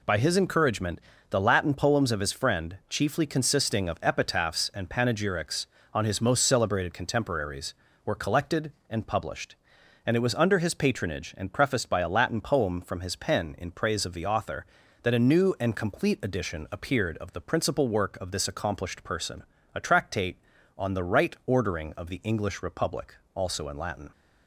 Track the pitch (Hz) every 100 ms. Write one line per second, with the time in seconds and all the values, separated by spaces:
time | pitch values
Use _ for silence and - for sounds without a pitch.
0 | - 107 147 185 180 165 147 98 90 85
1 | - - _ 98 101 147 - 139 143 143
2 | 135 107 98 - 131 87 82 92 _ -
3 | 147 - 151 139 123 143 - 107 90 82
4 | - 147 123 92 82 - - 101 90 123
5 | 123 107 104 87 78 - - _ _ 107
6 | 110 95 113 123 - 127 107 101 90 -
7 | 90 120 104 82 73 69 - - _ _
8 | - 107 - 123 143 160 151 _ _ 110
9 | - 101 78 - - - _ _ _ _
10 | - 117 120 - 180 196 170 - 139 117
11 | 92 71 82 - 95 - 143 123 - 92
12 | 85 104 123 113 - 143 98 87 - 90
13 | 90 - - 139 80 69 87 - 110 107
14 | 95 87 90 107 - 67 - _ _ _
15 | 120 120 123 165 190 - 120 110 107 -
16 | 202 202 101 92 87 80 78 - - 131
17 | 90 76 - 87 - 165 - 151 131 107
18 | 98 - 90 95 - - 107 95 92 -
19 | - 87 - - - _ _ - - 101
20 | - 113 92 - _ _ _ - 98 95
21 | 90 123 170 - - 127 104 82 78 -
22 | 85 92 107 110 104 - 87 - 92 -
23 | - - _ - 92 - 76 71 85 73
24 | 73 _ _ _